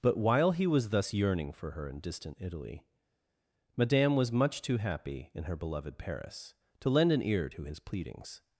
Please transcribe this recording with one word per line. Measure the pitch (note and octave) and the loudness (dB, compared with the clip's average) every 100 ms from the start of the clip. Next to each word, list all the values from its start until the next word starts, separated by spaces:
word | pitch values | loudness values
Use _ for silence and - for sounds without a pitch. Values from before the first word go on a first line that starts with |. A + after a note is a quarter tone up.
But | B2+ A2+ | 2 2
while | A2 B2 F3 | 4 4 4
he | E3+ | 4
was | F#3 D3 A2+ | 2 2 4
thus | G#2 - | 0 2
yearning | G2+ G2+ F2+ C#2+ | 2 2 2 -2
for | - D#2+ | -6 -10
her | C#2+ C#2+ | -6 -8
in | C#2 | -6
distant | F2 - D#2+ C#2 | -8 -8 -10 -8
Italy, | F2+ E2 A#1 C2 _ _ _ _ _ _ _ _ _ | -8 -8 -10 -12 _ _ _ _ _ _ _ _ _
Madame | - A#2+ C#3 C#3+ | 0 4 6 6
was | C#3 A#2+ | 4 2
much | A#2+ C#3 - | 2 2 0
too | - A#2+ | -2 -2
happy | G2+ D#2 C#2 C2+ - | 0 -4 -6 -8 -10
in | - | -8
her | E2 E2 | -6 -4
beloved | E2 D2+ C#2+ C2+ | -4 -4 -8 -10
Paris | - D2 - - - _ _ _ | -8 -8 -10 -16 -18 _ _ _
to | C3+ | 2
lend | C#3 E3+ | 4 4
an | D3 | 2
ear | G#2 G2+ C#2 | 2 0 0
to | - | -6
his | C#2+ D#2 | -10 -10
pleadings. | - G2 D#2+ - - - _ | -8 -6 -6 -12 -16 -20 _